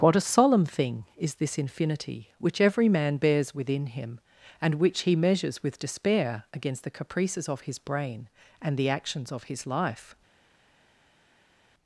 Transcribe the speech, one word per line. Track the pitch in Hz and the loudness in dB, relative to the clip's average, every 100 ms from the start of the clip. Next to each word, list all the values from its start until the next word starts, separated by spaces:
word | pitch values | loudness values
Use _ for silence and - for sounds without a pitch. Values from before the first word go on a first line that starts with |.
What | 160 | 6
a | 190 | 4
solemn | - - 233 233 | 4 6 6 6
thing | 160 - 131 117 107 | 2 0 -2 -4 -12
is | - 156 | -8 -8
this | - 151 - | -4 -4 -4
infinity | 139 - 160 151 - 120 110 _ | -6 -2 -2 -2 -8 -12 -14 _
which | 175 - | -4 4
every | 202 220 226 | 2 4 4
man | 175 147 143 | 4 2 2
bears | 151 147 139 | 4 4 0
within | 143 127 139 | -4 -4 -2
him, | 143 120 117 117 _ _ - - | -4 -8 -10 -12 _ _ -20 -2
and | 160 | -2
which | 151 180 - | 2 2 2
he | - | 0
measures | 165 175 190 147 - | 4 4 2 -2 -4
with | 147 - | -6 -6
despair | 143 - 202 214 127 110 - | -10 -4 0 0 -2 -6 -12
against | 139 143 131 | -8 -6 -6
the | 139 | -10
caprices | - 143 - 185 - 156 | -10 -8 -4 -2 -4 -6
of | 135 | -6
his | - 127 | -8 -10
brain | - 143 139 110 117 _ - _ | -6 -4 -4 -8 -14 _ -20 _
and | 156 139 | -4 0
the | 135 | 0
actions | 139 - 156 120 | 0 -4 -8 -8
of | 131 | -10
his | - 123 131 | -8 -10 -4
life! | 135 175 113 - - _ _ _ _ _ _ _ _ _ _ _ _ _ _ _ _ | -2 -2 -4 -16 -20 _ _ _ _ _ _ _ _ _ _ _ _ _ _ _ _